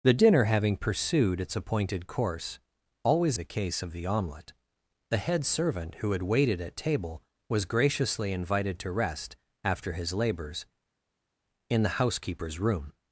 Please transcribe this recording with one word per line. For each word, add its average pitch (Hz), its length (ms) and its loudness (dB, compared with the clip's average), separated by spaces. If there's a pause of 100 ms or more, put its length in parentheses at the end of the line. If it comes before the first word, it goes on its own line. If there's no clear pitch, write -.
The 131 120 6
dinner 156 300 8
having 104 320 2
pursued 101 600 0
its 90 160 -6
appointed 98 520 -2
course - 500 -4 (460)
(always 147 340 2
the 85 140 -8
case 95 300 -2
of 87 120 -6
the 85 120 -6
omelet), 90 460 -4 (600)
the 113 60 2
head 165 280 0
servant 90 500 -2
who 104 160 -2
had 92 120 0
waited 110 360 2
at 87 160 -8
table 92 480 -4 (240)
was 107 160 0
graciously 113 720 0
invited 92 460 -2
to 92 120 -6
rest, 98 460 -4 (260)
after 92 300 -2
his 85 180 -4
labors, 90 540 -4 (1040)
in 113 140 4
the 98 180 2
housekeeper's 85 600 -2
room. 87 320 0 (200)